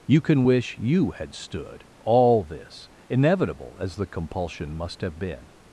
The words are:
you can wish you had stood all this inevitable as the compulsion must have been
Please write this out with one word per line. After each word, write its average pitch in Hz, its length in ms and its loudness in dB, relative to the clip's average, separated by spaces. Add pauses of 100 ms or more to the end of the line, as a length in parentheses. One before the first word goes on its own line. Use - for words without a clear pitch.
you 156 140 6
can 139 280 4
wish 127 320 2
you 123 340 0
had 73 240 -12
stood - 500 -12 (140)
all 117 460 4
this - 440 -16 (200)
inevitable 127 720 0
as 92 160 -6
the 98 100 -4
compulsion 85 680 -8
must 85 280 -8
have 80 180 -8
been 87 300 -8 (240)